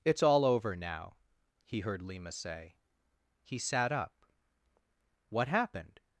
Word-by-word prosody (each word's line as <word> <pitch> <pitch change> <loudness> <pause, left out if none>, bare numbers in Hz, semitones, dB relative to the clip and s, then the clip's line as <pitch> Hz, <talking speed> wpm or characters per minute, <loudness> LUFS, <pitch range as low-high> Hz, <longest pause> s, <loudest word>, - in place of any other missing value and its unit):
"It's 160 -1 +3
all 145 -3 +8
over 120 -6 +3
now," 85 -2 -8 0.5
he 110 - -5
heard 100 -3 -4
Lima 90 -2 -11
say. 80 -1 -9 0.7
He 130 - -7
sat 125 +1 +1
up. 145 - -4 1.0
"What 120 +3 +1
happened?" 220 - -1
115 Hz, 125 wpm, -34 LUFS, 90-140 Hz, 1.0 s, all